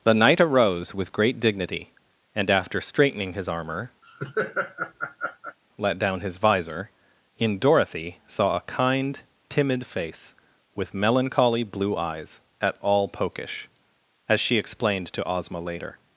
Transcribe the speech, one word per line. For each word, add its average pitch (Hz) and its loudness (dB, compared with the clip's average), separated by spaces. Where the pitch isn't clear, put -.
The 113 6
Knight 123 6
arose 110 2
with 95 -4
great 113 0
dignity, 98 -2
and 101 -2
after 95 2
straightening 104 0
his 90 -6
armor, 82 -6
let 98 0
down 95 0
his 90 -6
visor, 92 2
in 107 0
Dorothy 98 2
saw 95 0
a 90 -2
kind, 135 -2
timid 131 0
face - -8
with 98 -4
melancholy 120 2
blue 101 -2
eyes 82 -8
at 98 -2
all 101 0
Pokish, - -8
as 107 4
she 117 0
explained 98 -2
to - -4
Ozma 90 -4
later. 85 -10